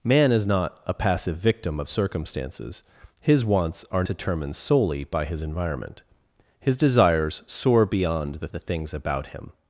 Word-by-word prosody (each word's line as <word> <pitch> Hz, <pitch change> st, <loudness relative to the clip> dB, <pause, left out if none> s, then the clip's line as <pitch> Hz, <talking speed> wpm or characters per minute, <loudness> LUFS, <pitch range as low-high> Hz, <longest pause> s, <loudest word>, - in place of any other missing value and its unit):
Man 135 Hz, +2 st, +6 dB
is 110 Hz, -3 st, +2 dB
not 95 Hz, -4 st, -1 dB
a -, -, 0 dB
passive 85 Hz, -3 st, -1 dB
victim 110 Hz, -6 st, 0 dB
of 70 Hz, -, -5 dB
circumstances; 85 Hz, -10 st, -5 dB, 0.4 s
his 145 Hz, -5 st, +4 dB
wants 95 Hz, -5 st, 0 dB
are 95 Hz, -1 st, +1 dB
determined 85 Hz, -6 st, -4 dB
solely 100 Hz, -, +1 dB
by 75 Hz, +1 st, -3 dB
his 80 Hz, 0 st, -6 dB
environment; 80 Hz, -3 st, -6 dB, 0.6 s
his 135 Hz, -1 st, +1 dB
desires 90 Hz, -, +4 dB
soar 115 Hz, -4 st, +4 dB
beyond 80 Hz, -7 st, -1 dB
the -, -, -8 dB
the -, -, -9 dB
things 80 Hz, -3 st, -6 dB
about 75 Hz, -, -4 dB
him. -, -, -14 dB
90 Hz, 155 wpm, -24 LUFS, 80-110 Hz, 0.6 s, Man